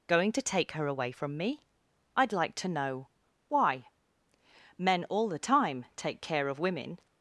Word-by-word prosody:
Going 175 +4 +5
to 275 - +1
take 190 - +1
her 155 -1 -2
away 135 -3 -2
from 145 +3 -6
me? 245 - -2 0.5
I'd 260 -4 +4
like - - 0
to 190 - -3
know 135 -6 -3 0.4
why? 260 - +3 0.9
Men 185 -1 +3
all 220 +3 0
the 155 - -5
time 235 - +3
take 155 -3 -5
care 150 -4 0
of 140 +1 -4
women. 175 0 -2
170 Hz, 165 wpm, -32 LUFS, 140-205 Hz, 0.9 s, Going